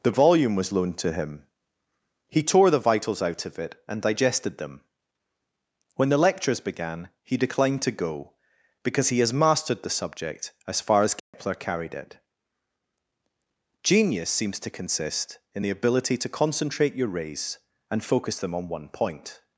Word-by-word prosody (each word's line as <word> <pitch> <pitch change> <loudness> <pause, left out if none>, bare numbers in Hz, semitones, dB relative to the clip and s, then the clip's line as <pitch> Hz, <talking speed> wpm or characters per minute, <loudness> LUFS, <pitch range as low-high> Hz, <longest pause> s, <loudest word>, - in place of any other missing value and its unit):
The 120 - +4
volume 140 -4 +6
was 95 0 -1
loaned 90 -3 -1
to 80 - -1
him. 75 -3 -7 0.8
He 155 - +2
tore 185 +5 +7
the 150 - +5
vitals 110 -3 +1
out 85 -1 -2
of - - -11
it - - -7
and 105 +1 -6
digested 125 +5 +1
them. 70 -2 -11 1.1
When 135 +1 +2
the 145 - +5
lectures 175 - +3
began, 85 -1 -7
he 130 - -2
declined 135 +1 +1
to 130 - +2
go 75 -9 -6 0.5
because 140 0 +2
he 125 -2 +1
has 120 -2 +4
mastered 155 -4 +2
the - - -5
subject - - -5
as - - -1
far 105 -1 +4
as 105 - +3
Kepler - - -7
carried 85 -1 -6
it. - - -12 1.7
Genius 190 - +4
seems 105 -3 -1
to - - -8
consist - - -3 0.2
in 100 0 -4
the 100 - -1
ability 120 +5 +1
to - - -3
concentrate 150 -1 0
your 125 -3 -1
rays 80 -6 -5 0.3
and 110 0 -1
focus 110 -1 -1
them 90 -3 -5
on 90 0 -5
one 80 -3 -8
point. - - -6
115 Hz, 160 wpm, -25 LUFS, 90-140 Hz, 1.7 s, tore